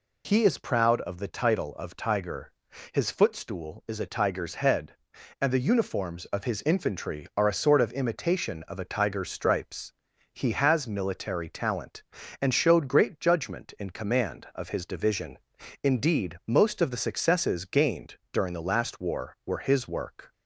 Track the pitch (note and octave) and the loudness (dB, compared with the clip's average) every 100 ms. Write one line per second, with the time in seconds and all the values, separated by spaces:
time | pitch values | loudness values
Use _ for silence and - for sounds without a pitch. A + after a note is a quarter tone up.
0 | _ _ - G#3+ G#3+ - - A#2+ A#2 A#2 | _ _ 0 4 4 2 -2 4 4 4
1 | - F2+ G2 - B2 G#2 D2 - F2 - | 0 -6 -8 0 2 2 -2 -6 -10 -6
2 | A#2 G#2 F2 C#2+ - _ _ - - - | -2 -2 -2 -8 -10 _ _ -20 -4 -2
3 | A#2+ - G#3+ - - F#2+ D#2 F#2+ - G#2+ | -2 2 2 2 -8 -8 -8 -10 -8 -6
4 | F#2+ - G2+ F#2 E2+ - C#3 G2 D2+ - | -6 0 0 0 -6 0 2 2 -2 -20
5 | _ - - - C3+ B2+ C3 A#3+ G3 G#2 | _ -20 -20 -4 0 0 2 2 2 -2
6 | F#2 F2 - G2+ B2 G#2 D3+ F#3 C3+ F#2 | -2 -6 -4 -4 -2 -2 0 2 0 -4
7 | - D2+ D#2 - G#2 G2 D3+ D3 A2+ C3+ | -6 -6 -4 2 2 4 4 4 4 0
8 | B2 A2 E3 F3+ - E2 - F#2 F#2 - | -4 -2 -2 0 -2 -8 -8 -8 -6 0
9 | G#2 G2 F#2 - - F2+ - - - _ | 0 0 -6 0 2 2 -2 -12 -14 _
10 | _ _ _ - B2+ G#2 C#3+ D#3+ B2 G2+ | _ _ _ -4 -2 2 2 2 -2 -4
11 | F#2+ F#2 - F2+ E2 - A#2 F#2+ C2 - | -2 -4 -4 -4 -6 -4 -2 -2 -6 -16
12 | _ - - - C#3 B2 E3 E3+ C#3 C#3 | _ -18 -18 -2 0 2 6 4 6 4
13 | A#3 D#3 E3+ E3+ - D2 A#1 - G2 - | 2 0 2 2 0 -10 -12 -8 -8 -6
14 | G#2 B2+ F#2+ A#1+ - - F2 G2 F2 F2+ | 0 0 0 -6 -14 -10 -4 -4 -4 -2
15 | G#2+ G2+ D#2 - _ _ - - C#3 B2+ | 0 0 -6 -12 _ _ -20 -2 0 2
16 | C#3 D3+ F2+ - - B2+ A3 - D3 B2 | 2 0 -2 -6 2 4 4 2 -2 0
17 | A#2 - - E3+ B2+ F2+ F2+ C#3 D3 D#2+ | -4 0 2 2 2 -2 0 2 2 -2
18 | B1 - _ A2+ F#2 F2 E2 A2 A#2+ - | -10 -20 _ -2 0 -2 0 0 0 -4
19 | F2+ D2 B1+ - - F2+ - C3+ A2+ E2 | -4 -2 -6 -10 -4 -2 2 0 0 -6
20 | A#1 - - _ | -6 -12 -20 _